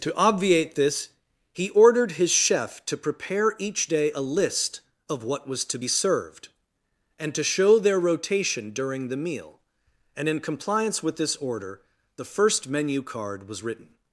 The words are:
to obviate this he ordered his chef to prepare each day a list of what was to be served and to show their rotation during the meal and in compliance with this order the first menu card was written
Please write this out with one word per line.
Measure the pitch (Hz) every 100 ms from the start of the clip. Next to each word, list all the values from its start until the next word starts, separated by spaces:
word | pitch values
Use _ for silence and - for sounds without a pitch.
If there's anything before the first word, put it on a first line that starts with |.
to | 160
obviate | 170 202 196 190 165 160
this | - 143 - - _ _ _ _
he | - 190
ordered | 208 233 233 233
his | 156 175
chef | - - 175 110 -
to | - 143
prepare | 151 143 - 196 220 -
each | 202 - -
day | 160 151
a | 143
list | 135 160 151 - - - _ _ -
of | 139
what | 110 139 135
was | 131
to | - 127
be | 123
served | - 196 143 82 - - _ _ _ _ _ _ _
and | 156
to | 151
show | 147 - 190 220
their | 202 190
rotation | 175 165 - 202 185 - 107
during | 104 135 135 127
the | 135
meal | 170 127 78 _ _ _ _ _ _
and | - 151
in | 156
compliance | - 143 - 214 220 -
with | 160 156
this | 151 -
order | 135 113 95 98 _ _ _ -
the |
first | 127 - 208 - 131
menu | 143 151 139
card | 131 113 101 98 98
was | 104
written | 113 110 - _ _